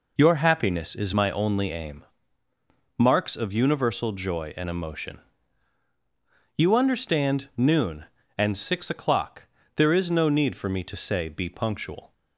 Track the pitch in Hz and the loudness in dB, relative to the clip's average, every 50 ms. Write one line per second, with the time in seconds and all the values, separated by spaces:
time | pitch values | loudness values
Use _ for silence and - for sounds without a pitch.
0 | _ _ _ - 143 165 170 143 151 165 160 - - 98 90 85 82 - - 98 | _ _ _ 4 6 6 6 4 4 2 2 4 2 0 0 0 -4 -6 -4 -4
1 | 104 95 92 104 101 98 - 98 107 107 104 98 98 92 80 82 80 76 71 73 | -2 0 2 2 2 2 0 0 0 0 0 0 -2 -2 -4 -6 -8 -10 -12 -14
2 | - _ _ _ _ _ _ _ _ _ _ _ _ _ _ _ _ _ _ - | -18 _ _ _ _ _ _ _ _ _ _ _ _ _ _ _ _ _ _ 2
3 | 120 123 139 180 - - - - 117 98 98 110 123 139 151 135 131 120 107 - | 4 4 4 4 0 -4 -6 -6 -6 -2 0 2 2 2 2 2 0 -2 -2 -2
4 | 120 113 101 98 92 95 87 82 78 76 78 90 90 87 87 87 82 80 78 - | -6 -6 -6 -4 -4 -4 -4 -4 -6 -8 -8 -8 -6 -4 -4 -4 -6 -6 -8 -10
5 | - - 82 80 _ _ _ _ _ _ _ _ _ _ _ _ _ _ _ _ | -12 -12 -12 -16 _ _ _ _ _ _ _ _ _ _ _ _ _ _ _ _
6 | _ _ _ _ _ _ _ _ _ _ _ - 160 180 214 240 262 269 254 - | _ _ _ _ _ _ _ _ _ _ _ 2 2 4 4 4 2 2 0 -2
7 | - - 170 151 143 139 139 135 - - _ 117 123 143 160 160 120 87 78 76 | -2 -2 0 0 2 0 0 -2 -4 -8 _ 2 2 4 4 2 0 -2 -4 -10
8 | - - _ _ _ _ _ - 104 104 101 - - - 180 175 - - 170 - | -14 -20 _ _ _ _ _ -2 0 0 0 -2 -2 -4 -4 -4 -4 -8 -8 -4
9 | - - 143 101 76 - _ - - _ _ _ _ _ _ - 151 151 165 185 | 0 0 0 0 0 -4 _ -20 -20 _ _ _ _ _ _ 2 2 4 4 2
10 | 185 175 170 165 160 151 147 147 147 127 98 - - 98 95 95 90 - - - | 2 2 2 2 4 4 2 2 2 0 -2 -4 -4 -4 -2 -4 -4 -6 -8 -6
11 | - - 104 92 82 80 78 - 90 85 - - 117 110 104 - - - 80 - | -4 -2 -2 -2 -2 -4 -4 -6 -6 -6 -4 -4 -4 -4 -4 -6 -8 -12 -12 -14
12 | - _ _ _ _ _ _ | -16 _ _ _ _ _ _